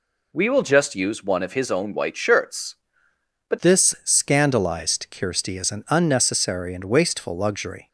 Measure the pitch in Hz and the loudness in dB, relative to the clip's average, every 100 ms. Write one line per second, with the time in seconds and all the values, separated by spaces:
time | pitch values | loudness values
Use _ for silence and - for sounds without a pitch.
0 | _ _ _ 143 214 277 180 139 143 - | _ _ _ -2 2 2 4 4 4 -2
1 | 95 110 95 92 92 131 127 95 104 73 | -2 -2 -2 0 0 -4 -2 -2 -2 -4
2 | 76 - - 240 - - - - _ _ | -4 -4 2 2 2 -10 -12 -14 _ _
3 | _ _ _ _ _ - 175 185 - - | _ _ _ _ _ 2 4 6 4 0
4 | - - - 143 147 123 90 82 78 - | 0 0 2 2 4 2 0 -2 -4 -6
5 | - - 95 85 - 92 92 104 - 156 | -8 -8 -4 -4 -6 -6 -6 -6 -2 2
6 | 170 127 - - - 92 90 90 95 131 | 2 2 0 0 -2 -4 -6 -8 0 2
7 | 175 - - 87 104 101 98 92 - | 2 -4 -6 -2 -2 -4 -10 -12 -16